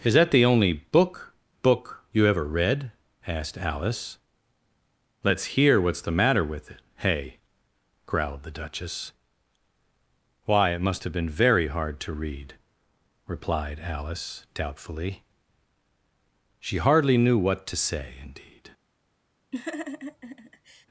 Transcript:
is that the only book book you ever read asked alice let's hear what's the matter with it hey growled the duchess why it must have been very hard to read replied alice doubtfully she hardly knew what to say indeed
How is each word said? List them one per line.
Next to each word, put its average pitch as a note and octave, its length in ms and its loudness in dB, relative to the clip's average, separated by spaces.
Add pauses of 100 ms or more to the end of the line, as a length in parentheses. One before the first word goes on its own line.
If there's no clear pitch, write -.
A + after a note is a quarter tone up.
is A2+ 120 4
that E3+ 160 6
the B2 120 6
only A#2 300 6
book - 640 0 (260)
book - 500 2
you G#2+ 140 4
ever F#2+ 180 2
read F#2+ 480 -2 (360)
asked E2 280 -6
alice F2 640 -6 (1040)
let's G2 300 -2
hear C#3 260 4
what's F2 220 0
the E2+ 160 -2
matter A2 260 2
with D2+ 280 -8
it - 100 -20 (180)
hey D2 400 -2 (680)
growled C#2+ 380 -4
the D2 140 -14
duchess - 540 -10 (1300)
why G2+ 240 4
it F2 100 -2
must F#2 240 -2
have E2+ 80 -6
been E2 160 -4
very F2 400 4
hard D2+ 320 -6
to E2 140 -8
read D2 400 -8 (760)
replied D#2 500 -4
alice D2+ 760 -8
doubtfully E2 720 -8 (1400)
she - 160 -6
hardly C3+ 400 4
knew A#2+ 200 4
what F#2 280 0
to - 100 -10
say C#2 460 -6
indeed - 460 -20 (2250)